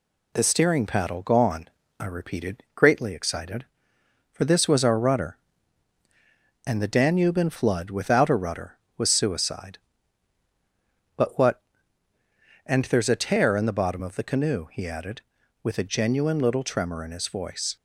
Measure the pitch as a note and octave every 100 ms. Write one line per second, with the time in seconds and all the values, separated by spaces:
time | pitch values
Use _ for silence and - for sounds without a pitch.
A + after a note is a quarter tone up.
0 | _ _ _ - A#2 - E3+ D#3+ G#2 G#2
1 | F2+ F2+ F#2+ A#2 A#2 E2 E2 _ _ _
2 | F#2+ F2 - F2 F2+ G#2+ _ - C#3+ D3
3 | A2+ E2 - E2 E2 A2+ - _ _ _
4 | _ _ _ _ D3 E3+ - C#3 B2+ A2+
5 | B2 C3 D#2+ - _ _ _ _ _ _
6 | _ _ _ _ _ _ - A2 G#2 B2
7 | C#3+ F3+ F3 F3 E3+ - A2+ F2 F#2 G2
8 | - A#2+ D3 A#2+ F2 E2+ - _ _ -
9 | A2+ - A2 E2 - - F#2 - _ _
10 | _ _ _ _ _ _ _ _ _ _
11 | _ - B2+ - B2+ - _ _ _ _
12 | _ _ _ _ _ _ - C3 B2+ B2+
13 | A2+ A2+ - G#3 C#3 G2+ A2 G#2 F2+ F2+
14 | F#2 - - C3+ D3+ A2+ D#2 - F2 D#2+
15 | E2+ A2+ _ _ _ _ A2+ A2 F#2+ -
16 | A2 C3 D3+ D#3+ B2 B2+ C3 - F2 E2
17 | D#2+ E2+ - G#2 E2+ - - -